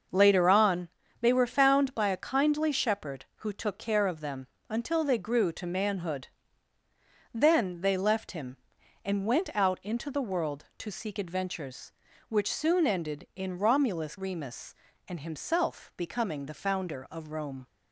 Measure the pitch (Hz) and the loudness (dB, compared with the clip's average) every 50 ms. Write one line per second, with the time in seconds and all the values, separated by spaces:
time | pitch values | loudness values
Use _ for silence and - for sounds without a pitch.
0 | _ _ - 190 202 202 196 185 175 180 196 214 220 202 180 180 175 170 _ _ | _ _ 4 6 6 8 8 6 6 6 8 6 6 4 2 0 -4 -10 _ _
1 | _ _ _ _ - 233 254 254 247 240 - - 269 269 277 277 277 254 - 226 | _ _ _ _ 2 2 4 4 2 2 2 4 4 6 6 4 2 2 0 -2
2 | 214 202 190 - - - 254 269 294 302 294 302 311 311 269 - - 247 202 - | 0 0 0 -2 -6 -2 0 2 2 2 2 2 0 0 0 0 0 -2 -2 -2
3 | - 147 135 135 - _ _ _ - 214 196 - - 214 190 - - 226 214 208 | -4 -8 -8 -8 -12 _ _ _ -6 -6 -6 -2 -4 -4 -4 -4 -6 -2 0 2
4 | 202 190 170 156 151 147 139 131 131 _ _ _ _ _ 214 233 233 - 330 320 | 2 0 -2 -4 -6 -6 -6 -6 -10 _ _ _ _ _ -4 -4 -2 0 0 0
5 | 311 285 254 214 175 220 240 240 208 170 - - 185 175 175 185 196 208 196 185 | 2 2 0 0 0 0 0 2 2 0 -2 -4 -6 -4 -2 -2 -2 -2 -2 -2
6 | 165 175 147 139 - - _ _ _ _ _ _ _ _ _ _ _ _ _ _ | -2 -4 -4 -4 -8 -14 _ _ _ _ _ _ _ _ _ _ _ _ _ _
7 | _ _ _ _ _ _ - 226 262 311 339 277 202 180 175 170 175 196 190 185 | _ _ _ _ _ _ -2 2 4 4 4 4 2 0 -4 -2 0 0 0 2
8 | 190 208 214 220 - - - 170 131 123 127 _ _ _ _ _ _ _ _ _ | 2 2 2 0 -2 -8 -8 -8 -8 -8 -10 _ _ _ _ _ _ _ _ _
9 | _ 202 202 202 190 208 247 320 381 - - 208 196 185 185 - - 202 226 233 | _ -2 -2 0 0 0 0 0 0 -2 0 2 2 2 0 -2 -4 -6 -6 -4
10 | - 302 247 285 254 202 185 180 160 147 143 143 - _ _ _ - 220 - - | -4 -4 -2 -2 -2 0 -2 -2 0 -2 -4 -6 -12 _ _ _ -10 -8 -8 -6
11 | - 214 196 - 185 170 170 185 185 180 - - 151 131 127 - - - _ _ | -8 -6 -4 -4 -6 -4 -2 -4 -4 -4 -6 -8 -8 -10 -10 -12 -16 -18 _ _
12 | _ _ - - _ _ 220 208 202 - - - - 311 349 370 330 254 196 180 | _ _ -20 -20 _ _ -2 0 0 0 -4 0 2 2 4 4 4 4 2 0
13 | 160 151 147 147 - _ _ 190 190 185 180 175 196 214 254 294 285 233 180 165 | -2 -4 -6 -8 -10 _ _ -6 -6 -6 -2 0 2 2 4 4 4 2 2 0
14 | 156 147 - - 190 190 185 170 147 123 - - - - - _ _ _ _ _ | -4 -4 -6 -6 -6 -4 -4 -4 -4 -6 -8 -12 -16 -18 -20 _ _ _ _ _
15 | _ - 175 156 139 165 160 - - - 330 359 - 143 - - - - _ - | _ -10 -8 -6 -6 -6 -8 -8 -4 -2 0 0 0 -2 -4 -8 -20 -20 _ -8
16 | 175 - - - 226 196 156 143 139 135 151 - - 196 196 190 190 170 151 131 | -6 -4 -2 -2 -2 -2 -2 -6 -6 -8 -10 -6 -2 -2 -2 -2 -2 -4 -6 -8
17 | 131 - - 165 156 151 151 156 151 143 135 131 127 _ _ _ _ _ | -8 -10 -10 -10 -8 -6 -6 -4 -4 -4 -6 -8 -12 _ _ _ _ _